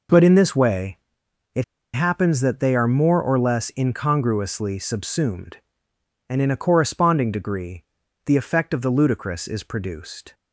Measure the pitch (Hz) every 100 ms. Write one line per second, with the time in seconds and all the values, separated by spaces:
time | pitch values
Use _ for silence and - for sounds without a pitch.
0 | - 175 175 185 190 135 123 95 95 -
1 | _ _ _ _ _ 120 - _ _ 123
2 | 175 175 180 143 131 120 135 123 117 131
3 | 160 175 - 135 123 120 - - 131 117
4 | 147 147 120 107 98 - 104 98 - 107
5 | - - 139 90 87 - _ _ _ _
6 | _ _ _ 131 139 131 - 170 147 -
7 | 170 160 117 104 98 98 87 92 _ _
8 | _ _ - 139 - 165 156 143 131 127
9 | 151 113 98 87 - 110 - 113 95 80
10 | - - - _ _